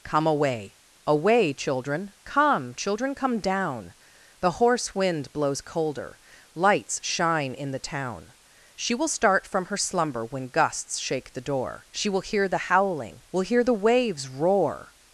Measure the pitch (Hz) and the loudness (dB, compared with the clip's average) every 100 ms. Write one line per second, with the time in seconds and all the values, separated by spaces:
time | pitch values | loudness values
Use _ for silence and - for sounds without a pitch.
0 | - 156 160 151 147 117 101 _ _ _ | 0 0 2 2 0 -2 -10 _ _ _
1 | - 151 180 240 170 139 - 127 131 147 | 0 2 4 4 4 0 -2 -2 -2 -6
2 | 196 _ - 285 294 214 123 127 202 208 | -6 _ -4 2 2 2 -2 -6 -4 -2
3 | 269 269 262 233 190 190 185 123 87 - | -4 -2 -2 0 0 -2 -2 -6 -12 -18
4 | - - - _ 180 - 240 247 - 196 | -20 -20 -20 _ -2 2 2 4 -2 -2
5 | 190 160 127 147 143 139 - 170 156 135 | 0 -2 -6 -2 -2 -2 -6 -4 -2 -4
6 | 82 - - - - 156 190 180 - - | -10 -14 -20 -20 -16 0 4 4 0 -6
7 | - - 170 160 135 123 139 131 - 139 | -4 0 2 2 -2 -6 -6 -6 -6 -8
8 | 131 92 85 - _ - - - - 240 | -8 -10 -16 -20 _ -20 -20 -10 -4 -2
9 | 311 - 220 190 - 196 180 202 - 185 | -2 2 4 4 0 -4 -2 -4 -2 0
10 | 156 120 113 135 131 160 135 - - - | -2 -2 -6 -6 -2 2 2 0 -8 -8
11 | - 135 - 131 127 135 104 53 - - | -4 -4 -4 -10 -4 -2 -2 -8 -12 -4
12 | 208 190 - 208 196 175 - 185 196 160 | -2 -2 0 0 0 0 4 4 4 -2
13 | 107 - - 180 190 240 247 220 214 247 | -6 -12 -4 -2 2 4 4 4 4 4
14 | 240 156 135 131 170 196 151 73 - _ | 2 -4 -8 0 2 4 2 -2 -12 _
15 | _ | _